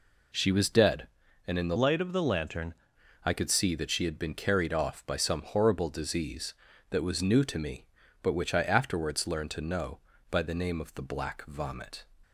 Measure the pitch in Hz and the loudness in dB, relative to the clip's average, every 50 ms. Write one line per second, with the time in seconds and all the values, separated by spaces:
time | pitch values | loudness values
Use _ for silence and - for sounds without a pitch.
0 | _ _ _ _ _ _ - - - 98 92 101 98 - - 113 107 90 - - | _ _ _ _ _ _ -6 0 2 4 4 4 2 6 8 8 8 8 6 0
1 | - - _ _ _ _ _ _ _ - 87 90 90 85 85 113 127 139 160 165 | -8 -16 _ _ _ _ _ _ _ -4 -2 0 0 0 2 2 4 2 2 0
2 | 185 180 175 185 170 135 98 82 78 76 - 82 82 82 - _ _ _ _ _ | -2 -2 -2 0 2 2 2 0 0 -2 -4 -6 -6 -6 -8 _ _ _ _ _
3 | _ - - _ - 90 90 - 90 - - - - 95 82 76 76 - - - | _ -20 -20 _ -2 -2 0 0 0 0 2 2 2 2 0 0 -2 -4 -2 -2
4 | 87 85 78 - - 78 71 - - 98 101 95 85 78 85 80 73 65 - - | -2 -2 -2 -4 -6 -6 -4 -2 0 2 2 2 2 2 0 0 0 -2 -4 -8
5 | - - 69 73 - - 87 76 73 - - 104 107 113 95 - 87 78 - 80 | -8 -6 -2 -2 0 0 0 -2 -4 -2 0 4 4 4 4 2 -2 -4 -4 -6
6 | 76 - - 85 80 69 - - - - - _ - - - - _ _ - 87 | -6 -4 -4 -4 -4 -4 -8 -10 -10 -12 -12 _ -20 -20 -20 -20 _ _ -4 -2
7 | 73 90 85 80 92 95 110 135 139 - - 85 76 71 67 - - _ _ _ | -2 -2 -2 0 2 4 4 4 2 2 -4 -4 -6 -6 -8 -10 -16 _ _ _
8 | - - _ _ - 95 76 87 85 - - 87 82 85 98 120 135 - - 85 | -20 -20 _ _ -2 0 0 0 -2 0 0 0 2 4 4 4 4 2 -4 -2
9 | 80 76 76 - - - 82 78 78 - - 80 78 80 90 90 73 69 76 - | -2 -2 -2 -2 -2 -2 -2 -4 -4 -6 -6 -6 -4 -2 -2 -2 -4 -6 -8 -12
10 | _ _ _ - _ - - 87 82 76 82 87 90 90 85 80 76 - - - | _ _ _ -20 _ -2 0 0 0 0 -2 -2 -2 -2 -2 -4 -6 -8 -10 -12
11 | 69 67 69 69 69 - - - - - 71 71 147 135 127 - - - - - | -8 -6 -4 -4 -4 -6 -6 -10 -16 -14 -8 -6 -6 -6 -6 -10 -12 -14 -14 -16
12 | - _ - - - _ | -18 _ -20 -20 -20 _